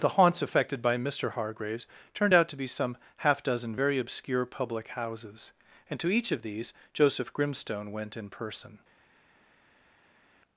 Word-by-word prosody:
The -, -, +2 dB
haunts 175 Hz, -2 st, +7 dB
affected 140 Hz, -2 st, +1 dB
by 120 Hz, 0 st, +3 dB
Mister 140 Hz, +3 st, -1 dB
Hargraves 110 Hz, -1 st, -5 dB, 0.3 s
turned 205 Hz, -2 st, +4 dB
out 170 Hz, -2 st, +9 dB
to 150 Hz, -, -7 dB
be 135 Hz, -1 st, -5 dB
some 125 Hz, 0 st, -1 dB, 0.2 s
half 145 Hz, -3 st, +3 dB
dozen 120 Hz, -4 st, -1 dB
very 140 Hz, +4 st, +2 dB
obscure 125 Hz, 0 st, -1 dB
public 120 Hz, -3 st, -5 dB
houses, 115 Hz, -3 st, -7 dB, 0.4 s
and -, -, -5 dB
to 175 Hz, -, +2 dB
each 235 Hz, +3 st, +2 dB
of -, -, -1 dB
these 110 Hz, +1 st, -4 dB, 0.2 s
Joseph 145 Hz, -2 st, +4 dB
Grimstone 115 Hz, -8 st, -1 dB
went 110 Hz, 0 st, -7 dB
in 110 Hz, -3 st, -9 dB
person. 110 Hz, -1 st, -7 dB
125 Hz, 155 wpm, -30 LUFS, 110-145 Hz, 0.4 s, out